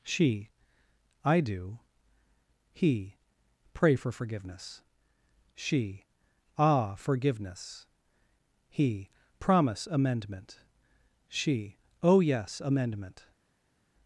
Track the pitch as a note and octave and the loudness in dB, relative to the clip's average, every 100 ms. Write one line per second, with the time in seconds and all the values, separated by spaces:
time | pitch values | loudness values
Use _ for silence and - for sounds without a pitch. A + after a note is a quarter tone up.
0 | - - D3+ G#2 G#2 _ _ _ _ _ | -8 2 2 2 -8 _ _ _ _ _
1 | _ _ C#3 E3+ B2+ F#2 F#2 A2+ _ _ | _ _ 2 2 2 -6 -10 -14 _ _
2 | _ _ _ _ _ _ _ - F3 A#2 | _ _ _ _ _ _ _ 0 0 0
3 | F#2+ _ _ _ _ _ _ - E3+ B2+ | -6 _ _ _ _ _ _ 2 4 4
4 | B2+ - A#2 A2 F#2+ F2+ - - _ _ | -2 -8 -8 -8 -10 -14 -18 -18 _ _
5 | _ _ _ _ _ - - D3 G#2 G2 | _ _ _ _ _ -12 -2 -2 -2 -10
6 | _ _ _ _ _ - D3+ C#3+ G#2 G2 | _ _ _ _ _ 2 4 4 0 -6
7 | - C3 C#3 A2+ G2 F#2 - - _ _ | -4 0 0 -2 -10 -12 -16 -18 _ _
8 | _ _ _ _ _ _ _ - C#3 G#2 | _ _ _ _ _ _ _ -2 0 -2
9 | G2 _ _ _ - F#3 C#3 G#2 - D3+ | -12 _ _ _ 4 4 4 -2 -2 0
10 | C3+ A#2+ G2+ F#2+ G2+ - _ _ _ _ | 2 0 -6 -14 -16 -20 _ _ _ _
11 | _ _ _ - - B2 G#2 _ _ _ | _ _ _ -4 -2 -2 -4 _ _ _
12 | E3+ F#3+ D#3+ B2+ G2+ - C#3+ C#3 B2 G#2 | 6 6 6 0 -4 -6 0 0 0 -6
13 | F#2 - _ _ _ _ _ _ _ _ | -12 -18 _ _ _ _ _ _ _ _